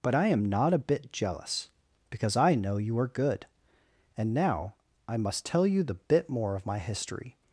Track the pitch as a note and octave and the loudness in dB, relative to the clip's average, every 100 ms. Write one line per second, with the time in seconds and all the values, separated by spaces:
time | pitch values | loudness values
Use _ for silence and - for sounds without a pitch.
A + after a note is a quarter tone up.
0 | B2+ C3+ G#3+ C3 G#2 G2+ D3+ F3 - C#3+ | 2 2 4 4 2 2 4 2 2 -2
1 | - - G2+ E2+ - - - _ _ _ | -2 -4 -4 -4 -6 -8 -8 _ _ _
2 | _ - A2 A#2 D#3+ C3+ G2 G2+ G#2+ A2+ | _ -4 0 4 4 4 0 -2 0 0
3 | B2+ - C#3 G#2 - _ _ _ _ _ | -2 0 0 -2 -8 _ _ _ _ _
4 | _ - A2+ B2 F3+ E2 F2 _ _ _ | _ -4 -2 0 0 -2 -6 _ _ _
5 | - A#2 G2+ - - E3+ G3 G3 D#3+ F#2 | -6 -2 -2 -4 -2 0 2 2 -2 -6
6 | _ D#3 - B2 G#2 G2 G2 G#2 A2+ G#2 | _ 2 2 -4 -2 -4 -4 -6 -4 -6
7 | - F#2 - _ _ | -6 -10 -12 _ _